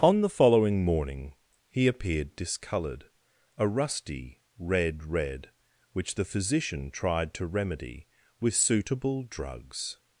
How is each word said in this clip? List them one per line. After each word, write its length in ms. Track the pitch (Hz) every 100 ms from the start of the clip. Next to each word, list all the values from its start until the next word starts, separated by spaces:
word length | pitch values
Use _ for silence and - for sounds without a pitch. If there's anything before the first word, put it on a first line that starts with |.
On 180 | 160 208
the 80 | 202
following 540 | - 120 117 107 98
morning 520 | 90 82 69 69 69 - _ _ _
he 160 | 131
appeared 500 | 127 123 95 78 71
discoloured 680 | - 87 - - 98 78 65 - _ _ _ _
a 120 | - 107
rusty 760 | 113 143 - - 67 62 - _ -
red 460 | 85 92 85 78
red, 480 | 78 82 71 67 - _ _ _ _
which 220 | 95 -
the 100 | -
physician 640 | 95 104 95 151 - 76 69
tried 460 | - 92 82 80
to 100 | -
remedy 640 | 90 101 98 76 62 64 - _ _ _
with 160 | 117
suitable 680 | - - 110 - 131 135 135
drugs. 760 | 123 - 67 60 60 - - - _ _